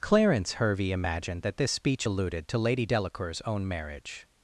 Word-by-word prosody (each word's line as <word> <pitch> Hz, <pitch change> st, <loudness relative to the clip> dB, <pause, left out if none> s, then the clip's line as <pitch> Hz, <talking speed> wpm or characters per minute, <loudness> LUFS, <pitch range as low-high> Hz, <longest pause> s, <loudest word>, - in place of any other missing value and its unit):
Clarence 205 Hz, -, +5 dB
Hervey 100 Hz, -4 st, +1 dB
imagined 90 Hz, -1 st, -3 dB
that 100 Hz, -, -3 dB
this 140 Hz, -4 st, +2 dB
speech 135 Hz, -4 st, +1 dB
alluded 90 Hz, -7 st, -2 dB
to 120 Hz, -, -1 dB
Lady 115 Hz, +1 st, +2 dB
Delacour's 95 Hz, -7 st, -2 dB
own 105 Hz, -4 st, -3 dB
marriage. 75 Hz, -5 st, -8 dB
100 Hz, 160 wpm, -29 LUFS, 85-115 Hz, -, Clarence